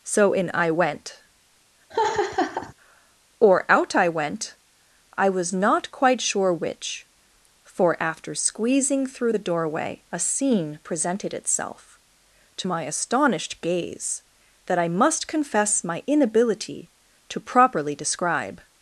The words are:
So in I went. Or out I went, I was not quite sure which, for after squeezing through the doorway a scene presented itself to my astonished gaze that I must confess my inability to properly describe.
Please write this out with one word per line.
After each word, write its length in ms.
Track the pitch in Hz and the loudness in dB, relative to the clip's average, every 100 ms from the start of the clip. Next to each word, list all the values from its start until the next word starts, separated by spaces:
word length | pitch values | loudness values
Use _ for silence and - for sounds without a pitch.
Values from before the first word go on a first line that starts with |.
So 300 | - - 202 | 0 4 4
in 160 | - 170 | 4 -2
I 180 | - 170 | -2 0
went. 520 | 160 165 151 - - _ _ _ _ _ _ _ - 427 - 381 - 330 - - - _ _ _ _ _ _ | 2 0 -2 -14 -18 _ _ _ _ _ _ _ -2 0 0 -2 -2 -2 -4 -10 -18 _ _ _ _ _ _
Or 260 | 214 180 - | 6 6 6
out 280 | 233 349 277 | 4 4 2
I 120 | 180 | 2
went, 460 | 165 147 202 - - _ _ _ _ _ - | 0 -4 -6 -10 -14 _ _ _ _ _ 0
I 100 | 196 | 0
was 240 | 185 175 | 0 -2
not 400 | 190 208 330 - | 0 2 0 -2
quite 280 | - 262 254 | 0 2 2
sure 320 | - 202 190 | 0 0 0
which, 560 | 165 170 - - - - _ _ _ _ _ | 0 -4 -6 -10 -12 -16 _ _ _ _ _
for 340 | - - 175 - | -14 2 2 2
after 340 | 165 160 - | -4 -6 -10
squeezing 720 | 151 - - 226 269 254 277 262 | -4 -4 -2 0 2 2 -2 -2
through 260 | - 240 | -2 -2
the 180 | 214 202 | 0 -2
doorway 560 | 170 160 156 - - _ | -2 -2 -4 -6 -10 _
a 80 | 175 | -6
scene 600 | - - 277 220 156 151 | -4 0 2 2 0 -8
presented 500 | - 170 175 190 - | -8 -4 -4 -4 -6
itself 680 | - - - - - - - _ _ _ _ _ - | -8 -4 -4 -6 -12 -20 -20 _ _ _ _ _ -8
to 120 | 185 | -4
my 180 | 165 | -4
astonished 760 | 143 - - 240 294 165 - - | -4 -6 -2 2 2 0 -4 -6
gaze 640 | 170 180 85 - - - _ _ _ _ - | -2 -2 -4 -8 -8 -8 _ _ _ _ -2
that 120 | 175 | 0
I 100 | 170 | 0
must 400 | 175 294 - - | 2 2 2 -4
confess 560 | 311 285 214 208 - | -4 0 0 2 0
my 180 | 175 170 - | -2 -6 0
inability 840 | 302 247 220 240 202 - 143 - _ _ _ _ | 2 4 4 2 0 -6 -12 -14 _ _ _ _
to 120 | - | -12
properly 540 | - 254 254 175 147 | 0 4 4 4 -4
describe. 680 | 143 147 - 175 151 101 - - _ | -4 -6 -2 -2 -2 -4 -12 -20 _